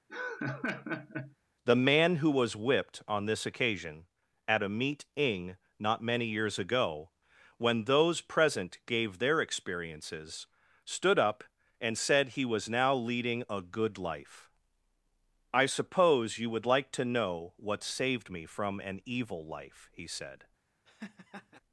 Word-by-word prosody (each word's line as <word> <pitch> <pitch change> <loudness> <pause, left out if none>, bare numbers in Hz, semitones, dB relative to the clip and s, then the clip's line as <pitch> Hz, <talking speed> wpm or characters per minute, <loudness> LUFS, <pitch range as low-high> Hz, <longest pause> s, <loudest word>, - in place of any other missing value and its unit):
The 120 0 +7
man 150 +7 +6
who 160 +1 +3
was 120 -6 +2
whipped 110 +6 0
on 105 -1 -2
this 110 0 -1
occasion, 85 -9 -2 0.4
at 110 -1 +4
a 100 - -2
meet 130 +8 -2
ing 90 -10 -1 0.2
not 110 +2 -1
many 120 0 0
years 110 -2 -1
ago, 100 -8 -1 0.5
when 115 -1 +2
those 155 +8 +4
present 150 - +1
gave 115 -6 -1
their - - +3
experiences, 80 -2 -6 0.4
stood - - +3
up - - +2 0.4
and 115 -1 -1
said 140 +2 +4
he 130 +3 -2
was 110 -2 -2
now 130 +4 +4
leading 120 0 -1
a 100 -3 -5
good 110 +3 -3
life. 90 -3 -9 1.0
"I 125 +2 +6
suppose 135 - +3
you 115 +1 -4
would 115 +1 -4
like 130 +1 +3
to 135 - -2
know 90 -8 -2
what 105 0 -5
saved 130 -6 -1
me 85 -3 -10
from 100 +4 -5
an 95 0 -9
evil 120 -10 -5
life," 75 -2 -14
he - - -14
said. - - -10
115 Hz, 135 wpm, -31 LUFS, 100-125 Hz, 1.0 s, The